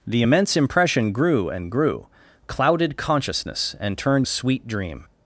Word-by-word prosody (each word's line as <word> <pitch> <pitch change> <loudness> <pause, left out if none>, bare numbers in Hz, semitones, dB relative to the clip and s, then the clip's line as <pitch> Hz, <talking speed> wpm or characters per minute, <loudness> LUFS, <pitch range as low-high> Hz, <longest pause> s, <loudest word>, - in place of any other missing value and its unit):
The 120 +3 +1
immense 180 +14 +4
impression 140 -6 +2
grew 145 - +1
and 90 -2 -8
grew, - - -1 0.4
clouded 165 -2 +1
consciousness, 150 -4 -2
and 100 -1 -5
turned 135 0 +1
a - - +1
sweet 130 -1 -2
dream. 100 -8 -8
130 Hz, 150 wpm, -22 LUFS, 105-155 Hz, 0.4 s, immense